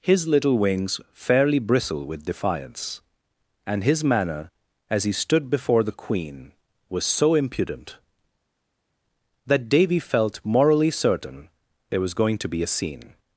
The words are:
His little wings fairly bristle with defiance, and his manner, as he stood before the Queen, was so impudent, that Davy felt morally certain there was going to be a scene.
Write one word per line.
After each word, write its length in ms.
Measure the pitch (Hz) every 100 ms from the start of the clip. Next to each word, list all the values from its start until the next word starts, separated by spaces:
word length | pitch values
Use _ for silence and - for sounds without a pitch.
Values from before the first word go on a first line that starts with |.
His 260 | - 190 165
little 300 | 147 139 120
wings 420 | 101 95 95 - -
fairly 460 | _ - 127 143 143
bristle 460 | 107 127 - 73
with 200 | 71 78
defiance, 760 | 78 - 101 80 65 - - - _ _ _ _ _ _ -
and 160 | 104
his 200 | 107 156
manner, 480 | 151 117 87 76 78 _ _ _ _
as 140 | 107
he 80 | 104
stood 380 | 101 - 160 135
before 340 | 135 - 117
the 80 | 107
Queen, 640 | - - 101 78 69 64 _ _ _ _
was 160 | 90
so 300 | - - 151
impudent, 640 | 160 135 - 90 69 - - _ _ _ _ _ _ _ _ _ _ _ _ _ _ -
that 240 | 139 113
Davy 280 | 143 180 175
felt 420 | - 123 110 -
morally 460 | 107 117 147 151 160
certain 580 | - 123 87 67 67 78 _ _ _ _
there 120 | 98
was 120 | 92
going 240 | 98 110 110
to 120 | 87
be 120 | 82
a 40 | 85
scene. 460 | - 80 65 55 _ _